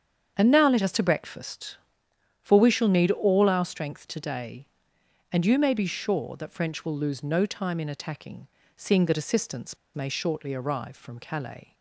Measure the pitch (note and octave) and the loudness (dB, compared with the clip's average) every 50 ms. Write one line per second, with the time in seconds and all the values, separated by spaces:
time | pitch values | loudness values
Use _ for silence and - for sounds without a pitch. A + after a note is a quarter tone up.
0 | _ _ _ _ _ _ _ - G3+ A#3+ C4+ D#4 D4+ C#4 B3+ A3+ F#3+ F3+ - - | _ _ _ _ _ _ _ 4 4 6 6 6 6 6 4 2 0 0 -2 0
1 | F#3 E3+ D#3 - - - - - - - - _ - - - _ _ _ _ _ | 0 2 0 0 -2 -12 -16 -14 -14 -14 -14 _ -14 -16 -16 _ _ _ _ _
2 | _ _ _ _ _ _ _ _ _ - G3+ G3+ A3 B3 - - A#3 G#3 F#3 F3 | _ _ _ _ _ _ _ _ _ 4 6 6 8 6 4 4 2 4 4 4
3 | F3 F3 G3+ - - G3+ F#3 G3 G#3 G3+ F#3 F3+ F3+ - - - D#3+ C#3+ - - | 4 2 2 2 2 2 4 4 4 4 2 0 -2 -4 -6 -8 -8 -8 -8 -12
4 | - - - D#3 - D3 C#3 B2 A#2+ A2+ A2+ B2 C#3+ _ _ _ _ _ _ _ | -14 -14 -12 -10 -8 -6 -6 -6 -8 -10 -12 -14 -18 _ _ _ _ _ _ _
5 | _ _ _ _ _ _ - F3 E3+ G3 B3 C#4 D4 C#4 C4 G#3+ G3+ E3+ - - | _ _ _ _ _ _ -2 0 4 4 4 4 2 2 2 0 -2 -4 -4 -6
6 | - - G3+ D#3 A2+ - - C#3+ D#3 D3 _ - E3+ D#3+ D#3 - - E3 D3+ C#3+ | -2 -2 -2 -2 -2 -6 -10 -12 -12 -14 _ -6 -4 -4 -4 -6 -6 -6 -4 -2
7 | D3 D3 C#3 B2+ - C#3+ D#3 F3 G3+ G3+ - - G3 F3+ E3+ E3 D#3 D3 C#3+ - | -2 -4 -4 -4 -4 -2 0 0 0 -2 -2 -6 -6 -6 -4 -4 -6 -6 -8 -8
8 | - - D3+ - - - - - C3 _ _ _ _ _ _ _ - - G3+ F#3 | -10 -10 -10 -10 -14 -16 -16 -16 -18 _ _ _ _ _ _ _ 0 2 4 4
9 | F3+ - D#3+ D#3 D3 - - G#3+ - - - A#2+ - - - _ _ _ _ D3 | 6 4 2 -2 0 0 -2 -2 -2 -4 -10 -10 -10 -12 -16 _ _ _ _ -8
10 | C3+ C3+ - - - F3 D#3 D3+ - C#3+ C3+ C3 B2 D3 C#3+ B2 A2+ - C3+ - | -6 -6 -6 -4 -4 -4 -4 -4 -6 -6 -6 -4 -4 -4 -4 -4 -6 -10 -16 -16
11 | - - A#2+ A#2 - - D#3+ D3+ B2+ A#2 A#2 - - _ _ _ | -16 -14 -14 -14 -10 -8 -8 -8 -8 -8 -12 -16 -18 _ _ _